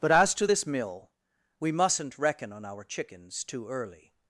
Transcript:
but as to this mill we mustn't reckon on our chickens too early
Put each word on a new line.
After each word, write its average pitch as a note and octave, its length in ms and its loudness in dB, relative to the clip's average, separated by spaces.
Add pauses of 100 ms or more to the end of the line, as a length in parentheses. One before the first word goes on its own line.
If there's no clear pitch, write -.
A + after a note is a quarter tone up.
but D#3 100 2
as F3+ 220 6
to G3+ 140 0
this G3+ 200 2
mill A2 460 -6 (500)
we D#3+ 120 0
mustn't E3 460 0
reckon C#3 340 0
on G#2 140 -12
our G2+ 180 -12
chickens - 640 -10
too A#2 240 -10
early G#2 420 -8 (180)